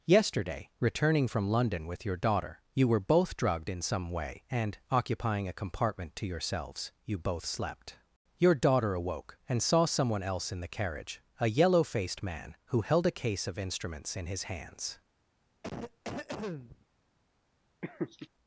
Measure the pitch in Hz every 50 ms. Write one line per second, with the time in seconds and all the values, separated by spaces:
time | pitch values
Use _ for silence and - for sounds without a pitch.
0 | _ - 170 214 208 - - 123 92 85 73 - - _ _ _ 123 117 - -
1 | 151 156 160 151 135 113 - 113 101 98 110 120 123 113 95 82 78 82 87 -
2 | - 104 92 90 - 113 104 101 - 82 - _ _ _ _ 135 131 117 117 107
3 | 92 - 151 175 185 - - - 131 101 85 82 82 - 92 90 87 - 117 95
4 | 90 85 87 82 76 67 - - _ _ 131 120 110 104 98 - _ _ 135 123
5 | - - 113 - - 113 104 101 98 92 85 - 107 92 - - 123 110 - -
6 | 90 78 _ - 113 95 87 80 - - - 85 73 65 - - - - _ _
7 | _ - 104 90 - 98 90 82 - - - - 98 82 - _ _ - - _
8 | _ _ _ _ _ _ _ _ 170 180 170 123 - 143 131 131 117 104 95 87
9 | 87 92 82 69 - - - _ _ - 127 117 - - 175 165 170 151 - -
10 | 139 120 107 101 90 95 92 87 - - 107 87 87 - - - 104 87 76 62
11 | 55 - - - _ _ _ - 123 113 107 131 170 185 180 175 151 - - 117
12 | 92 90 - - - 92 82 78 - - - _ _ _ - 117 104 - 147 175
13 | 170 180 - - - 117 101 - - 104 87 101 98 92 - - - 87 80 73
14 | - - - 104 82 82 98 92 - - 95 78 - - - - - - - -
15 | _ _ _ _ _ _ _ _ _ _ _ _ - - - - 226 240 _ _
16 | _ - - 277 - - - - 214 202 165 139 123 117 - _ _ _ _ _
17 | _ _ _ _ _ _ _ _ _ _ _ _ _ _ _ _ - - - -
18 | - - - - - _ _ _ _